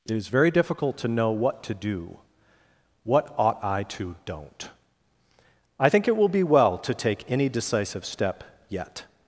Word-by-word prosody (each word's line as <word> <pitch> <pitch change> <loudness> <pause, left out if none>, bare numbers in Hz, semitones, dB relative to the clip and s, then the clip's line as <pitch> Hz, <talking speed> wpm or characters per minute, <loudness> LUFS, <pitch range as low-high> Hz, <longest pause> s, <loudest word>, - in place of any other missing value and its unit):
It 110 - -3
is 105 -3 -5
very 145 +8 +4
difficult 170 -6 0
to - - -3
know 115 -1 +1
what 110 +2 -2
to 115 - -6
do: 95 -4 -8 0.8
what - - +1
ought - - +1
I 100 -1 -2
to 95 -2 -9
don't?' 75 -3 -12 1.1
'I 135 0 +6
think 205 - +4
it 225 - +3
will 205 -1 +5
be 195 0 +2
well 150 - +5
to - - -4
take 110 -1 -3
any 135 +2 +2
decisive 105 -5 -3
step - - -4 0.3
yet. - - -9
115 Hz, 170 wpm, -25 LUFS, 100-150 Hz, 1.1 s, I